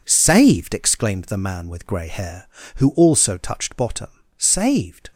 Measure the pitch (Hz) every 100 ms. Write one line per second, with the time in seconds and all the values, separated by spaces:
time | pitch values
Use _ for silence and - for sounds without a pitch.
0 | - - - 185 277 104 - - - -
1 | 110 95 87 98 95 90 85 87 - 95
2 | 82 - 90 85 - - - - 135 -
3 | 170 143 - 90 - - - - 123 -
4 | - _ _ _ - - 226 262 87 -
5 | -